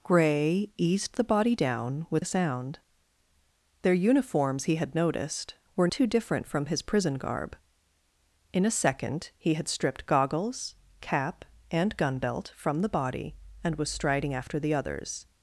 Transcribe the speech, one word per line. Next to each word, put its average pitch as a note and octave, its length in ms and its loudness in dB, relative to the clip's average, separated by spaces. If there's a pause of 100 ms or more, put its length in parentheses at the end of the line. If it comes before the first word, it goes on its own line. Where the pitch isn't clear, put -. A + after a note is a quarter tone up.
Gray D#3+ 720 4
eased F3 380 0
the B3+ 80 0
body A3+ 320 2
down C3 560 -2
with D#3 160 0
a E3 60 0
sound. C#3 540 -2 (1040)
Their F#3 120 6
uniforms, F3 720 2
he D#3+ 100 2
had D#3+ 200 -4
noticed, - 600 -2 (220)
were F3+ 140 4
too B3+ 160 2
different G#3 400 0
from C#3+ 180 -2
his D#3 160 -4
prison F3 340 0
garb. - 400 -6 (960)
In F#3 140 2
a A3+ 60 2
second - 680 -2
he D#3+ 160 0
had D3+ 140 -2
stripped - 400 -4
goggles, D3+ 680 0 (260)
cap, D3 460 -2 (240)
and F#3 260 0
gun C3+ 220 0
belt B2+ 380 -4
from D#3 260 -2
the G#3+ 80 0
body, C3 460 -4 (280)
and E3 120 0
was D3+ 160 -2
striding C#3+ 420 0
after C3 260 -4
the D3+ 140 0
others. - 520 -4 (160)